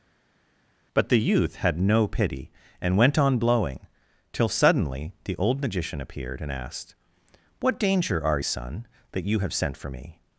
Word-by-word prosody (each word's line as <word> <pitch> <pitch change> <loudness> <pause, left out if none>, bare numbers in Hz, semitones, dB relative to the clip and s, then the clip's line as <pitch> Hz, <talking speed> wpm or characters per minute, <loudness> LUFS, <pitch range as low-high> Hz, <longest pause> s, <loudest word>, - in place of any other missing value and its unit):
But - - +2
the - - +5
youth - - +1
had 80 - 0
no 105 +3 +4
pity, 65 -8 -3 0.3
and 90 +1 +1
went 125 +7 +6
on 135 -4 +4
blowing, 115 - 0 0.5
till - - +1
suddenly 75 +6 +2
the 95 - -4
old 125 +9 +1
magician 90 - -3
appeared 65 0 -8
and 75 -2 -6
asked: 65 -2 -7 0.7
"What 260 - +1
danger 180 - +1
are 75 -2 +1
son, 70 - -4 0.3
that 95 -2 -4
you 105 +2 +1
have 95 - -3
sent - - -1
for 70 - -10
me?" 70 +5 -12
90 Hz, 160 wpm, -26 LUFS, 70-115 Hz, 0.7 s, went